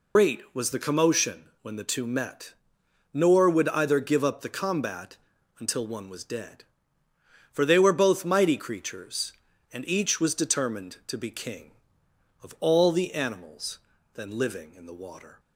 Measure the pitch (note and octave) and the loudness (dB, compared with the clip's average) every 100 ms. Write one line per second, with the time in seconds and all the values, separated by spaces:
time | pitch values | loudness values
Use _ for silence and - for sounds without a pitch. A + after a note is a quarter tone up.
0 | _ G#3+ F#3+ A#2 - C3 A#2 B2 - D3+ | _ 4 4 0 -10 -6 -4 -4 0 4
1 | E3 D#3 A#2+ E2+ _ _ A2 G#2+ G#2 - | 4 4 -2 -6 _ _ -12 -10 -6 -4
2 | A#2+ B2+ A2+ - - _ _ _ _ _ | -4 -4 -6 -12 -20 _ _ _ _ _
3 | _ C#3 E3+ F#3 F#3 D#3+ D3+ D#3 D3+ C#3+ | _ 0 6 6 6 4 2 0 2 0
4 | B2+ D3 C#3 C3 B2 - G3 F3 A2+ F2+ | 2 2 2 -2 -10 -6 -4 -2 -4 -8
5 | F#2 - _ _ _ _ A2+ B2+ A2 A2 | -16 -20 _ _ _ _ -6 -4 -6 -8
6 | F#2+ F2+ - A#2 F2+ - _ _ _ _ | -10 -16 -10 -10 -10 -20 _ _ _ _
7 | _ _ _ _ _ - C#3+ F3 G3 F#3 | _ _ _ _ _ -2 4 6 6 6
8 | G3 F#3 F3 F#3+ F#3 B2+ - G#2 - F#2+ | 4 2 0 2 2 0 -4 -10 -10 -12
9 | F2+ - - _ _ _ _ B2 C3+ F#3+ | -12 -8 -8 _ _ _ _ -14 -4 -2
10 | G3 - D#3+ - D#3 - B2+ G#2+ F#2 - | -2 0 -2 0 -2 0 -2 -6 -12 -16
11 | - A#2+ A#2+ - - F2+ D2+ _ _ _ | -14 -10 -10 -10 -12 -12 -16 _ _ _
12 | _ _ _ _ - - D#3+ E3 F3 E3+ | _ _ _ _ -20 -4 2 4 4 2
13 | F3+ D#3 B2+ G2 D#2+ D#2 - - _ _ | -2 -4 -6 -8 -16 -14 -12 -14 _ _
14 | _ - G2+ A2 B2+ F#2+ D#2 F2 E2+ F2 | _ -14 -10 -4 -4 -4 -16 -20 -18 -14
15 | F#2 D#2+ D#2+ - _ | -14 -16 -20 -20 _